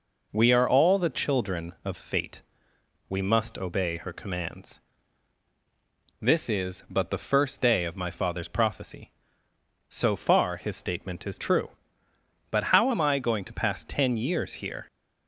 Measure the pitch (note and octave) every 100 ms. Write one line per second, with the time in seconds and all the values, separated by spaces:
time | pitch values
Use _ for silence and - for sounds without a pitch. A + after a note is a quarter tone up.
0 | _ _ _ G#2+ A#2+ B2 B2 C3 E3+ G3
1 | F3 - - C3+ G2+ F2 E2 - G2 F#2
2 | - F2+ F2 - _ _ _ _ _ _
3 | _ F#2+ F#2+ A2+ A2 - F#2 F#2+ F2+ E2
4 | F2+ - G2+ F2+ E2+ - - - _ _
5 | _ _ _ _ _ _ _ _ _ _
6 | _ _ A2+ D#3+ - G#2 F#2 F2+ - F#2+
7 | F#2 - - C#3 C#3 - B2 G#2 E2+ F2+
8 | F2+ - F#2 F2 E2 - A2 - G2+ -
9 | A2 _ _ _ _ _ _ _ _ -
10 | A#2 G2+ - F#3 G2 F2 G#2 - - F2
11 | - F2 G2+ - - F3 - _ _ _
12 | _ _ _ _ _ A2 G#2 F#3 B3 G#3+
13 | D3 C#3+ A#2+ A2 - - A2 G2 - -
14 | C3 A#2 B2+ F3 F#2 - G2 - - _
15 | _ _